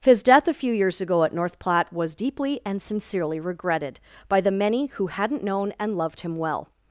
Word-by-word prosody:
His 250 -5 +7
death 265 +6 +8
a 335 - +3
few 255 -4 -2
years 190 -4 +2
ago 180 -3 +2
at 155 - +2
North 175 +1 -4
Platte 175 -1 +1
was 165 -2 -3
deeply 275 - -3
and 200 -1 -4
sincerely 185 -7 -1
regretted 165 -5 -3 0.3
by 195 -1 +4
the 200 - +3
many 210 +8 +1
who 195 - -2
hadn't 210 +9 -3
known 200 0 -2
and 210 0 -2
loved 160 -2 -3
him 165 -1 -6
well. 160 -2 -4
195 Hz, 210 wpm, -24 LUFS, 170-215 Hz, 0.3 s, death